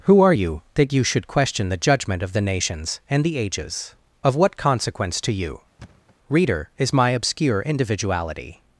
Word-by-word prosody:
Who 195 +1 +9
are 190 -1 +8
you, 85 - -1
that 145 -2 +3
you 130 -2 +3
should - - 0
question 130 -8 0
the 95 - -2
judgment 100 - +1
of 95 -2 -5
the 105 - 0
nations 90 -4 -2
and 140 +1 +2
the 165 -1 -1
ages? 105 -7 -5 0.3
Of 135 - +4
what 190 +6 +3
consequence 105 - -1
to 120 - -1
you, 95 -6 -6 0.7
reader, 165 +6 +1
is 135 -3 0
my 125 -2 +4
obscure 125 - 0
individuality? 100 - -3
120 Hz, 170 wpm, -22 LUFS, 95-140 Hz, 0.7 s, Who